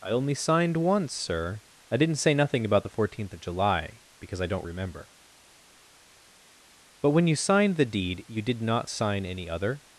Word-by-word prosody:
"I - - -9
only 130 +5 0
signed 165 +4 +2
once, 180 -2 +2
sir. 85 +6 -4 0.3
I - - +2
didn't 160 +1 +3
say 150 +2 +4
nothing 145 -4 +2
about 100 -2 +3
the - - -9
fourteenth 105 -2 -4
of 85 - -15
July, 90 -2 -1 0.2
because 90 - -10
I 90 - -1
don't 95 -3 -5
remember." 90 +1 -10 1.9
"But 145 - +4
when 170 +3 +5
you 155 -2 +4
signed 195 +3 +4
the 145 -3 +4
deed, 95 -4 -4
you 110 -1 -5
did 120 0 -2
not 115 +1 -1
sign 100 -3 -2
any 90 -1 -8
other?" 125 - -4
115 Hz, 180 wpm, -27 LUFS, 95-145 Hz, 1.9 s, when